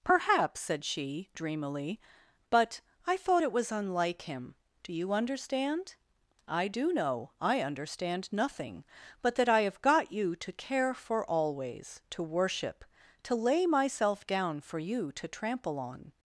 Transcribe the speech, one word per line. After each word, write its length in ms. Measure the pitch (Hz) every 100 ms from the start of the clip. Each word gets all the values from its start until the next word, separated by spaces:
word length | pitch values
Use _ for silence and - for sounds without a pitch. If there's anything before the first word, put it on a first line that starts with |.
"Perhaps," 560 | - 359 - 359 160 -
said 220 | - 151
she, 460 | - - 139 147 190
dreamily, 640 | - 160 156 143 143 147 220 - - _ _ _
"but, 320 | 233 226 - _ _
I 120 | - 370
thought 260 | - 349
it 100 | 302
was 180 | 220 233
unlike 520 | 214 202 175 170 175
him 340 | - 131 123 - _ _
do 120 | -
you 180 | 165 185
understand?" 840 | 202 240 269 - 262 269 320 381 - _ _ _ _ -
"I 220 | 165 196
do 240 | 226 302
know. 380 | 320 151 120 113 _
I 180 | 170 262
understand 720 | 143 135 151 - 175 180 190
nothing 540 | 202 277 - 139 92 - - - -
but 140 | 240 240
that 140 | 247
I 120 | 220
have 180 | 202 -
got 280 | 269 311 -
you 240 | 196 190 175
to 160 | -
care 400 | - - 262 262
for 320 | 254 - 226 -
always, 760 | 160 156 139 131 113 - - _
to 120 | -
worship, 640 | 165 165 185 - 131 - - _ - _
to 120 | - 240
lay 300 | 226 311 370
myself 600 | 285 269 - 208 202 -
down 360 | 190 180 151
for 180 | - 165
you 320 | 165 240 156
to 160 | - 160
trample 500 | - 220 254 175 143
on." 360 | 123 127 151 _ _